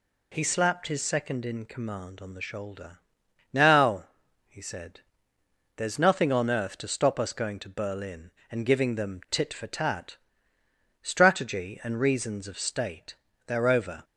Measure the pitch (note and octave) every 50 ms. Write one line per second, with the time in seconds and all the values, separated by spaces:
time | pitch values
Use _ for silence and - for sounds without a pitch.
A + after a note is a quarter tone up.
0 | _ _ _ _ _ _ - D#3 D3+ - - - F3 F3 F3 - - - D3+ C#3
1 | - - - D3+ - - C#3 B2 A#2+ A#2+ A#2 A#2 A2 - - B2+ A#2 A2 G#2 F#2+
2 | F2+ F#2 F#2+ F#2 G2+ F#2+ F#2 F#2 - - - G#2 G2+ G#2 G2+ F#2 F2 E2+ F2 _
3 | _ _ _ _ _ _ _ _ _ _ - C3+ D3 D#3 D#3 D3 C#3 A#2+ G2+ F2+
4 | - _ _ _ _ _ _ _ _ _ _ - - - - F#2 E2+ F2 _ -
5 | _ _ _ _ _ _ _ _ _ _ _ _ _ _ _ - A2+ A2 - -
6 | D#3+ F#3+ F#3 - F3 C#3+ C3 B2 A#2+ A#2 A#2+ A2+ G2 F#2+ - - - G#2 - -
7 | C#3+ C#3 - - A#2 - - - A#2 G#2+ G2+ F#2+ - G2 F#2 - G#2+ G2 F#2+ G2
8 | G2+ G2 F2 D#2+ E2 F2+ _ _ _ _ A#2 A2+ A2+ A#2 C3+ B2+ C3+ B2 A#2 A2
9 | G#2 G2+ F#2+ F#2 - _ - - D#3 - - - A2+ G#2+ - - D#3 D3 G#2+ E2+
10 | - - - _ _ _ _ _ _ _ _ _ _ _ _ _ _ _ _ _
11 | _ - - - F3+ F#3+ F#3 - C3+ A2+ - G2 F2 F#2 A2 - - A#2 A#2 A2+
12 | C3 C#3 C3+ A#2+ - A#2 G#2 G2+ F#2+ G2+ F2+ - - - - - A#2+ G2 E2 D#2
13 | _ - - _ _ _ _ _ _ - A#2+ A#2 A#2+ B2 B2+ B2 G2 F#2 E2 D#2+
14 | - _ _